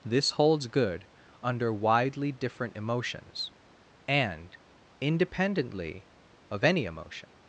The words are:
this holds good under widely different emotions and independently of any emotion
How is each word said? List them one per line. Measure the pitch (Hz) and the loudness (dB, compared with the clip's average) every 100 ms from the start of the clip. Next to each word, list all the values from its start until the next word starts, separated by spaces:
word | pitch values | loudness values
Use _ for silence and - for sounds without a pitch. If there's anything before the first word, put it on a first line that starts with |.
this | - 123 - | 2 2 2
holds | - 151 156 123 | 4 4 4 0
good | 143 107 87 - - - - | 0 0 -2 -10 -20 -20 -6
under | 120 120 117 | -4 0 -2
widely | 107 110 113 131 135 143 | 2 4 4 2 -2 -6
different | 131 123 - 120 | -4 -6 -4 -8
emotions | 110 107 120 120 - - - - - - - - - - | -6 -4 -2 -4 -8 -12 -10 -10 -10 -20 -20 -20 -16 -2
and | 143 120 78 85 - _ - - - | 2 2 -2 -12 -20 _ -20 -20 -4
independently | 139 160 175 - 190 190 123 98 82 92 - - - - - | -2 2 0 0 0 0 -4 -6 -8 -10 -18 -20 -20 -20 -8
of | 104 | 2
any | 143 180 98 | 2 2 -2
emotion | 82 80 - - - | -8 -12 -16 -18 -20